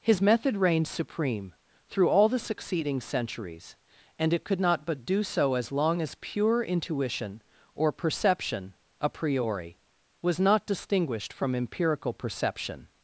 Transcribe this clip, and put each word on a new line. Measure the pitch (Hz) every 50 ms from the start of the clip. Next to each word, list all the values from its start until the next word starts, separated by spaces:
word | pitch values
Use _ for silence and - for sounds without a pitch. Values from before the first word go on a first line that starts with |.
His | _ 226 214 170
method | 196 202 220 233 - 277 220
reigned | 196 190 180 165 160 160
supreme | - - - 156 - - - 156 135 117 104 98 92 - _ _ _ _ _ _
through | _ - 196 185 143
all | 147 190 208 220
the | 240 240
succeeding | - - 214 - - - 190 165 151 147 139 131
centuries, | - - - 127 120 113 - - 104 87 82 80 - - - _ _ _ _ - - _ _
and | - 160 160 165
it | 170 _
could | - 202 170
not | 190 175 175 - -
but | - 156 139 120
do | 170 185 208 208
so | - - 185 147 135 127
as | 123 117 -
long | 139 139 151 160 170 175
as | 160 147 - _
pure | - - - 208 208 220 233 240 233
intuition | - 180 175 - - 160 135 135 120 - - 117 101 98 113 _ _ _ _ _ _ _
or | - 156 156
perception, | 143 - - 160 - - - 196 180 - - - 123 101 92 98 - _ _ _ _ _
a | - 147
priori, | - - 165 151 139 131 120 113 107 92 85 85 87 _ _ _ _ _ _ _ _ _
was | - 175 170 160
not | 190 190 208 214 _
distinguished | - 202 - - _ 202 190 175 139 120 107 - -
from | - - - 131 127
empirical | 123 123 117 - - 175 165 151 - - 127
perception. | 113 - - 113 - - - 110 - - - - 87 69 - - _ _